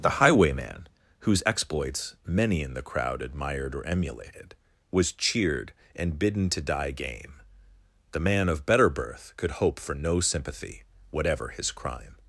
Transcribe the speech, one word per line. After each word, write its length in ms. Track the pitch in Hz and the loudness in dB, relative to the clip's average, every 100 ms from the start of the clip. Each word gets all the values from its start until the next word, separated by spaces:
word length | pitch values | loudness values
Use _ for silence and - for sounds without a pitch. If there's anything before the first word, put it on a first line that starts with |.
The 160 | - - | 0 6
highwayman, 680 | 147 139 80 65 57 50 - _ _ _ | 6 8 6 4 -8 -14 -18 _ _ _
whose 240 | - 98 | 2 4
exploits 720 | - - - 78 67 - - - - | 2 -2 -2 -2 -2 -6 -10 -12 -2
many 360 | 90 113 85 | 0 2 0
in 120 | 69 | -2
the 80 | 64 | -8
crowd 400 | - 73 60 64 | -6 -4 -2 -4
admired 540 | 64 71 71 71 67 69 | -8 -6 -6 -4 -6 -6
or 100 | 78 | -2
emulated, 680 | 90 73 55 - - - - _ _ _ | -2 -2 -6 -14 -18 -20 -20 _ _ _
was 200 | 92 87 | 2 2
cheered 640 | - - 120 90 67 - - _ | 0 -2 2 0 0 -6 -16 _
and 240 | - 85 76 | -4 -4 0
bidden 300 | 104 101 92 | 0 2 0
to 120 | 85 | 0
die 300 | 73 71 71 | -2 -2 -4
game; 500 | 67 64 57 - - - - - - _ _ _ | -6 -10 -10 -16 -20 -20 -20 -20 -20 _ _ _
the 140 | 80 90 | -2 2
man 220 | 101 90 | 4 2
of 160 | 76 | 0
better 240 | - 117 107 | 4 6 6
birth 460 | 71 57 - - - | 4 -8 -10 -18 -6
could 240 | - - | -4 2
hope 180 | 90 - | 2 2
for 160 | - | -8
no 280 | 71 76 87 | -4 0 2
sympathy, 640 | - 76 69 - - - - - - | 2 -2 -6 -10 -14 -14 -20 -20 -6
whatever 400 | - 80 73 58 | -2 0 0 -4
his 200 | - - | -6 -6
crime. 460 | - 67 62 50 - | -6 -8 -8 -14 -20